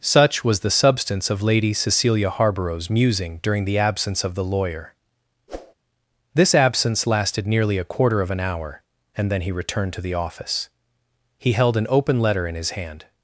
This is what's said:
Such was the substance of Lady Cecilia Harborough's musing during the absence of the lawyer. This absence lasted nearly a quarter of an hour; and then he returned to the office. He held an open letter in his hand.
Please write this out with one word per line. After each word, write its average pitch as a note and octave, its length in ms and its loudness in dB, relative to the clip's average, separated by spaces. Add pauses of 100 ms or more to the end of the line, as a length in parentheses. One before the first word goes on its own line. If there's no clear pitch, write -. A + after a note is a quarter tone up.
Such - 400 4
was A2 180 2
the G2+ 100 -2
substance - 580 2
of G2 140 -2
Lady A2 300 2
Cecilia G#2 580 0
Harborough's F2+ 580 0
musing G2 540 0
during G#2 220 0
the G2 120 0
absence G#2 460 0
of F#2 100 -4
the F#2+ 100 -4
lawyer. F#2 520 -4 (1400)
This F3 200 4
absence B2+ 540 2
lasted G#2+ 400 -2
nearly A2 300 2
a F2+ 80 -4
quarter A#2 340 0
of F#2 120 -2
an F#2 100 -2
hour; E2 420 -6 (320)
and G#2 160 -2
then F#2+ 120 -2
he F#2 100 -4
returned F#2 400 -4
to - 80 -8
the F2+ 140 -4
office. - 520 -6 (720)
He B2 140 2
held A#2+ 240 2
an A2 120 0
open C3+ 300 2
letter G2+ 300 0
in E2 60 -6
his E2 160 -6
hand. D#2 340 -10 (180)